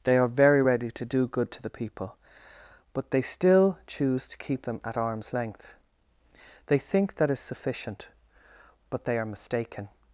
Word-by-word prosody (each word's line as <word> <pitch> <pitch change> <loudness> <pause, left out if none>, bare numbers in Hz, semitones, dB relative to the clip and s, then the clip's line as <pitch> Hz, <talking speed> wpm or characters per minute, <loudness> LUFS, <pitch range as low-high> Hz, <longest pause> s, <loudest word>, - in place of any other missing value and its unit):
They 125 0 +5
are 125 0 +5
very 140 +3 +6
ready 120 -3 +2
to 120 - -7
do 130 +1 +1
good 120 0 -3
to - - -9
the - - -7
people, 105 -5 -9 0.8
but 135 - -6
they 135 -1 +3
still 190 +5 +5
choose 130 -3 -1
to - - -7
keep 135 -3 -6
them 115 -2 -5
at 115 +1 -7
arm's 115 -1 -3
length; 115 -5 -6 0.9
they 145 - +4
think 195 +7 0
that 150 -2 +2
is 135 - 0
sufficient, - - -4 0.8
but - - -6
they 120 -1 0
are 110 - -2
mistaken. 110 0 -5
125 Hz, 170 wpm, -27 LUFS, 115-140 Hz, 0.9 s, very